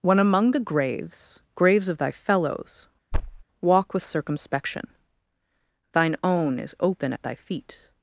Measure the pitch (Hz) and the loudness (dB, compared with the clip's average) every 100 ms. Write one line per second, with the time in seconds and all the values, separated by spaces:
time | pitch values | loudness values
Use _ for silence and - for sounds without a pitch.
0 | 185 190 202 190 233 277 226 151 135 - | 4 4 4 4 2 0 -2 -2 -2 -4
1 | 170 - - - _ - 180 202 185 160 | -10 -16 -20 -20 _ 2 4 4 0 -2
2 | 139 - - 196 151 - - - - _ | -4 -4 0 0 0 -4 -10 -18 -20 _
3 | _ - - - - _ 175 185 185 185 | _ -2 -2 -18 -20 _ 4 4 2 -6
4 | - 160 - 147 - 139 - - - _ | -4 -6 -4 -8 -4 -6 -6 -10 -14 _
5 | _ _ _ _ _ _ _ _ _ 165 | _ _ _ _ _ _ _ _ _ 0
6 | 165 - 180 180 151 127 - - 185 185 | 0 0 -2 0 0 -4 -8 -4 -2 -2
7 | 135 127 127 120 _ 175 - - _ _ | -6 -6 -10 -12 _ -10 -10 -20 _ _